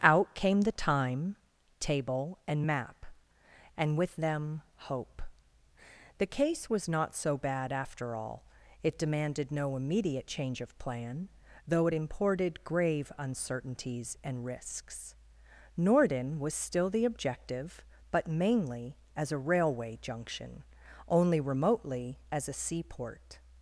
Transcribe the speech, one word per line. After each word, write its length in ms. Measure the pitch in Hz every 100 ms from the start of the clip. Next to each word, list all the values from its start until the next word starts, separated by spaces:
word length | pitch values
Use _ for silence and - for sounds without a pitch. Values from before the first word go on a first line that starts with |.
Out 300 | 175 160 -
came 280 | - 190 196
the 100 | 208
time 640 | - - 143 127 127 175 202 _ _ _ _
table 600 | - 143 131 131 147 190 -
and 200 | 147
map, 400 | 156 143 117 - - - _ _ _ - - -
and 200 | 156 151
with 180 | 180
them 460 | - 160 151 151 156 -
hope. 460 | _ - 131 - - - - _ _ _ - - - - _
The 80 | 196
case 420 | - 294 330 -
was 180 | 214 -
not 300 | 160 156 -
so 200 | 160 143
bad 360 | 139 135 131
after 420 | 135 135 - 120
all; 300 | 113 110 113 - - - -
it 160 | - -
demanded 540 | 160 151 151 143 139
no 240 | 147 143
immediate 500 | 135 135 196 190 131
change 360 | - - 131 123
of 180 | 120 -
plan, 480 | 135 120 117 139 190 - - - -
though 200 | 165 165
it 80 |
imported 680 | 160 156 - 202 185 180 160
grave 480 | - 165 170 151 139 -
uncertainties 1000 | 139 131 - 127 127 123 131 120 113 -
and 220 | 143 127 120
risks. 680 | 127 - - - - - - - - - - - -
Norden 600 | 180 262 226 131 127 156
was 160 | 147
still 380 | - - 175 185
the 140 | 214 240
objective, 800 | 226 139 120 - 127 151 - - - -
but 160 | 170 170
mainly 720 | 160 190 240 147 120 120 - - -
as 160 | 147
a 140 | 147 139
railway 520 | 175 160 120 117 113
junction, 600 | - 117 113 - 120 120 - - - - -
only 320 | 170 175 160
remotely 800 | 139 135 170 233 151 127 123 131 -
as 160 | 151 139
a 60 |
seaport. 840 | 135 - 170 165 - 117 - - - - -